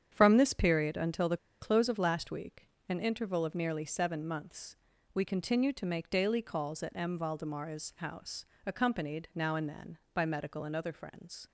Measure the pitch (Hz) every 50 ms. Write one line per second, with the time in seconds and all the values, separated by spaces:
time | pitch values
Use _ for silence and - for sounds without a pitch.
0 | _ _ - - 214 208 208 233 277 - - - - 175 165 156 151 151 160 175
1 | 165 165 160 - 175 165 170 - _ _ _ _ - - 214 226 233 247 226 202
2 | 180 170 165 165 - - 160 147 - - _ - - _ _ _ _ - 180 175
3 | 175 226 226 - 233 190 190 170 165 156 165 175 165 165 160 156 156 - - -
4 | 175 175 170 151 156 165 165 147 156 190 - - - - - _ _ _ _ _
5 | _ _ _ 190 196 - 196 185 - - 240 247 254 277 269 - - 175 170 165
6 | 165 _ - 185 190 208 226 233 220 - - 160 147 143 156 - 175 - - 185
7 | 175 170 180 165 165 156 156 151 165 151 151 147 147 165 156 151 - - - -
8 | 175 151 160 - - - - - - _ _ _ - 202 - - 247 247 240 -
9 | 156 147 151 160 165 - _ 170 160 160 160 156 156 147 147 - - - 165 -
10 | _ _ _ 180 165 160 156 147 139 139 - 151 151 151 156 160 165 170 151 -
11 | - 156 - - - 175 - - - _